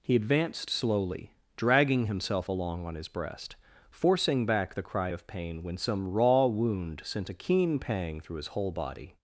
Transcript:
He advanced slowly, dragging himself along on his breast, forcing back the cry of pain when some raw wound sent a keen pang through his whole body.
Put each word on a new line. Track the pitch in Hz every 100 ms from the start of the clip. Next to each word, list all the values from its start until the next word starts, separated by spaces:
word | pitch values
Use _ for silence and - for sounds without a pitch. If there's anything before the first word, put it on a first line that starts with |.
He | -
advanced | 123 107 143 165 - -
slowly, | - 117 104 92 85 - _ _
dragging | - 117 131 147 131
himself | 110 98 - 98 92
along | 92 87 85
on | 85
his | 80 -
breast, | - 78 - - - _ - _
forcing | - 170 185 - 135
back | 113 107 92
the | -
cry | - 101 92
of | 85 -
pain | 95 85 82
when | 85 90
some | - 98 95
raw | 101 123 131 131
wound | 107 117 98 85 76
sent | - 107 90
a |
keen | - - 185 175 147
pang | - 101 85 78
through | - 80
his | -
whole | - 98
body. | 85 69 - 65 _